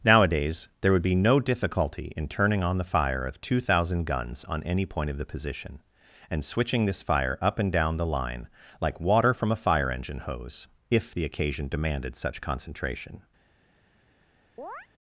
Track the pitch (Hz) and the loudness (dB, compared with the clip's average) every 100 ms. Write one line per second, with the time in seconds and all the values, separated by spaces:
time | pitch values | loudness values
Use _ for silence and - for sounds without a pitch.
0 | 107 110 92 80 71 80 - _ 95 92 | 8 8 8 4 0 -4 -8 _ 4 4
1 | 92 90 104 139 127 123 92 - 76 - | 4 4 6 4 4 -2 0 0 -2 -4
2 | 69 - 73 - 101 104 87 92 90 85 | -10 -6 -6 0 2 2 0 -2 0 0
3 | 71 65 65 - - 123 123 87 85 87 | 0 -2 -6 -8 -2 -2 2 2 2 -2
4 | 78 65 60 60 - 78 82 90 92 - | -2 -4 -4 -10 -6 -6 -2 -2 -2 -4
5 | 76 71 69 76 73 69 - 69 _ _ | -4 -4 -8 -6 -8 -8 -12 -16 _ _
6 | _ - - 80 - - 120 120 104 95 | _ -20 -6 -4 -2 -2 0 2 0 -2
7 | - 71 65 69 95 - 98 85 78 82 | 0 0 0 0 0 0 0 2 2 0
8 | 82 71 62 60 58 _ - - 78 - | 0 -2 -2 -6 -12 _ -20 -4 -2 0
9 | 85 110 123 127 107 110 98 78 65 64 | 4 6 4 2 0 0 2 2 2 -2
10 | 64 69 - 62 60 - - _ _ 113 | -6 -8 -8 -8 -8 -12 -12 _ _ 0
11 | - - 78 - 76 71 69 76 78 71 | 0 -4 -4 -2 -2 -2 -4 -2 -2 -2
12 | 64 60 69 - - 65 - - 67 - | -6 -6 -6 -6 -6 -6 -8 -8 -6 -6
13 | - - _ _ _ _ _ _ _ _ | -12 -16 _ _ _ _ _ _ _ _
14 | _ _ _ _ _ - 320 539 855 _ | _ _ _ _ _ -16 -14 -14 -18 _